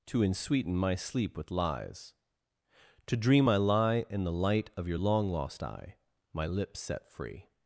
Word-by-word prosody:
To 120 -4 +1
ensweeten 95 - +1
my 95 0 +1
sleep 100 +3 -3
with 75 0 -9
lies, 85 -7 -4 0.9
To - - 0
dream 130 +3 +6
I 115 - +6
lie 110 +3 +3
in 100 -2 -3
the 85 - -2
light 100 +5 0
of 90 -2 -6
your 85 -1 -2
long 105 +2 +1
lost 85 - -5
eye, - - -10 0.4
My 80 -1 -3
lips 95 +5 -4
set - - -6
free. - - -12
100 Hz, 170 wpm, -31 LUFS, 90-110 Hz, 0.9 s, dream